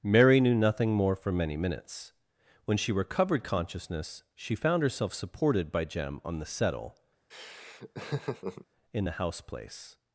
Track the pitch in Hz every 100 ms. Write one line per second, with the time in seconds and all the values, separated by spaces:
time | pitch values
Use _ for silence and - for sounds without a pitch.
0 | 104 110 131 135 127 117 107 107 113 107
1 | 98 95 101 90 80 76 90 73 - -
2 | - _ _ _ _ _ - 104 - 98
3 | 92 - 190 147 - 92 82 90 - 82
4 | 78 - _ _ - - 156 175 143 -
5 | 98 - 92 - 151 107 78 85 80 -
6 | 71 73 78 80 76 - 104 62 57 _
7 | _ _ _ - - - - - - -
8 | - 143 - 123 95 - - _ _ 107
9 | 92 - 87 - - 60 53 - - -
10 | _